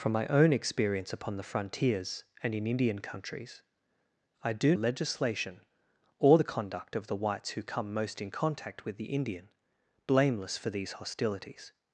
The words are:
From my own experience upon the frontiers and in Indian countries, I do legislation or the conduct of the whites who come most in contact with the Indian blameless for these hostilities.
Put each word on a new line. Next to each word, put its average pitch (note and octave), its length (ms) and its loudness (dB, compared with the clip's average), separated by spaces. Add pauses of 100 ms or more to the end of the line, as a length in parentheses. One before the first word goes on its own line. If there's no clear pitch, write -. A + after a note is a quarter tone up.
From A2 120 0
my A2 160 0
own D3 220 6
experience G2+ 600 0
upon G#2 240 -6
the F#2+ 60 -8
frontiers G2+ 800 -2 (180)
and A2+ 140 -2
in G#2+ 100 -4
Indian A2+ 360 0
countries, - 600 -12 (800)
I A#2 100 -2
do C3+ 220 4
legislation A#2+ 880 -2 (560)
or D3+ 220 10
the D#3+ 80 4
conduct F#2+ 500 -6
of G#2+ 120 -4
the G#2+ 100 -2
whites G2+ 320 -2
who - 120 -6
come G#2 320 -6
most G#2+ 280 -4
in G2+ 100 -8
contact - 540 -6
with G#2+ 100 -6
the G#2+ 180 -8
Indian A2 360 -4 (580)
blameless C3 500 4
for - 120 -6
these G2 240 -6
hostilities. - 800 -6 (200)